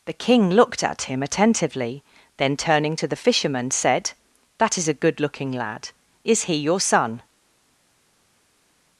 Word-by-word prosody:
The 160 Hz, -1 st, -10 dB
King 230 Hz, -5 st, +4 dB
looked 235 Hz, +7 st, +4 dB
at -, -, -3 dB
him 130 Hz, 0 st, -5 dB
attentively, 140 Hz, -, 0 dB, 0.3 s
then 140 Hz, 0 st, 0 dB
turning 155 Hz, 0 st, +1 dB
to 160 Hz, 0 st, -3 dB
the 150 Hz, -, -6 dB
fisherman, 145 Hz, -, +1 dB
said, -, -, +1 dB, 0.5 s
"That 225 Hz, -3 st, +2 dB
is 180 Hz, -3 st, -1 dB
a 150 Hz, -4 st, -2 dB
good 165 Hz, -2 st, +1 dB
looking 140 Hz, -2 st, -4 dB
lad; 120 Hz, -3 st, -7 dB, 0.3 s
is 225 Hz, 0 st, +2 dB
he 180 Hz, -, -3 dB
your 155 Hz, +5 st, 0 dB
son?" 115 Hz, -10 st, +1 dB
150 Hz, 145 wpm, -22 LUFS, 135-185 Hz, 0.5 s, King